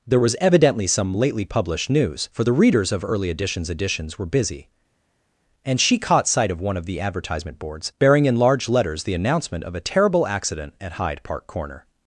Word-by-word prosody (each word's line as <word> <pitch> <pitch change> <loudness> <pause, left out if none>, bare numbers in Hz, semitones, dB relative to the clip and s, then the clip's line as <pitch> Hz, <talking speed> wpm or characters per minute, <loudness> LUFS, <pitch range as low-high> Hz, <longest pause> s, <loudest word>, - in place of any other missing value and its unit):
There 125 +1 +4
was 120 -2 +2
evidently 155 - +5
some 95 +2 +1
lately 110 -1 -1
published 85 -5 -3
news, 145 +2 0
for 115 - -3
the 120 - +3
readers 185 - +4
of - - -3
early 100 -5 -3
editions 90 0 -4
editions 85 -1 -4
were 100 - -7
busy, 85 - -3 0.9
and 130 -1 -2
she 245 - +5
caught 180 -7 +2
sight 105 - +2
of 85 - -8
one 100 0 -3
of 85 -2 -7
the 90 -2 -7
advertisement 100 0 -6
boards 80 0 -8
bearing 140 +1 +6
in 125 -3 +3
large 125 +1 +3
letters 110 -10 0
the 95 - -4
announcement 90 - -2
of 85 - -11
a 90 - -8
terrible 190 - +2
accident 80 -7 -5
at - - -10
Hyde - - -5
Park - - -9
Corner. - - -10
105 Hz, 200 wpm, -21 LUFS, 90-135 Hz, 0.9 s, bearing